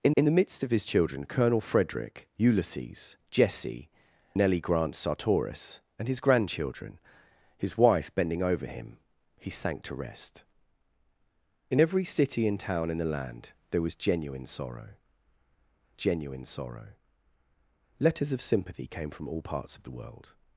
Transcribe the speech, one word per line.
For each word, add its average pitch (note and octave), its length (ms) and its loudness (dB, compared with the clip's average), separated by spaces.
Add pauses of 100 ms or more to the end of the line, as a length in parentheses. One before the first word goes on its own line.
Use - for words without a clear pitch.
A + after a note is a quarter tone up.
In D3 120 6
in D3 100 4
the D3 60 6
midst F3 320 2
of C3 60 -2
his A2+ 160 2
children, D#2 400 2
Colonel A#2+ 360 2
Frederick, - 760 -2
Ulysses, G2+ 800 0 (140)
Jesse, D2+ 580 2 (480)
Nellie F#2+ 240 4
Grant E2 320 2
Sartoris, - 880 -2 (180)
and A2 80 -4
his C3 140 -4
grandchildren, F2+ 760 0 (600)
his - 180 -4
wife G#2+ 380 4
bending E2+ 280 0
over F2+ 240 0
him, A1+ 340 -12 (380)
he - 120 -8
sank - 340 -4
to C#2+ 100 -8
rest. - 500 -12 (1300)
In C3 120 4
every F3 260 4
city A#2+ 420 2
and G2+ 120 0
town E2 320 -2
in E2 80 -2
the E2+ 60 -2
land C2 480 -6 (180)
there E2+ 100 0
was E2 140 -2
genuine D2 500 -2
sorrow A#1 440 -8 (1040)
genuine D2 500 -2
sorrow. A#1 440 -10 (1120)
Letters D3 320 2
of B2 80 -4
sympathy F2+ 440 -2
came D2+ 240 -8
from D2 200 -10
all D#2+ 120 -4
parts - 360 -8
of - 60 -20
the C2 80 -14
world. A#1 420 -16 (220)